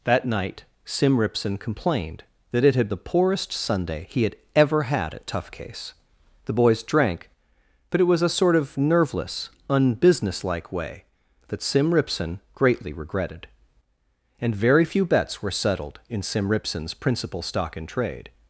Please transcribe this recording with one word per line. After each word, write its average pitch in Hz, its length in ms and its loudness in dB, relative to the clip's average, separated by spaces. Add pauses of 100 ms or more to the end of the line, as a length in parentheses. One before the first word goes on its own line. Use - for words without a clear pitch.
That 127 220 2
night 101 380 -2 (200)
Sim 139 340 2
Ripson 104 420 0
complained 101 640 -4 (280)
that 120 120 2
it 135 120 6
had 120 140 2
the 101 220 -6
poorest 185 420 0
Sunday 85 580 -4
he 117 160 0
had 101 120 -4 (180)
ever 151 280 4
had 117 320 -4
at - 120 -16
Tough - 240 -6
Case; - 440 -14 (500)
the 123 80 -6
boys 117 300 4
drank, 117 480 0 (580)
but 175 100 -2
it 180 120 4
was 165 100 2
a 170 80 2
sort 175 280 2
of 143 200 0
nerveless, 143 720 0 (220)
unbusinesslike 117 1000 2
way 82 340 -6 (440)
that 104 140 -8
Sim 147 300 2
Ripson 92 480 -2 (120)
greatly 123 400 2
regretted; 82 540 -6 (920)
and 117 160 -2
very 127 300 4
few 190 220 0
bets - 340 0
were 101 100 -4
settled 85 480 -4 (120)
in 107 100 -4
Sim 98 280 -2
Ripson's 92 440 -2
principal - 480 -4
stock 87 340 -6
in 82 120 -10
trade. 82 420 -6 (200)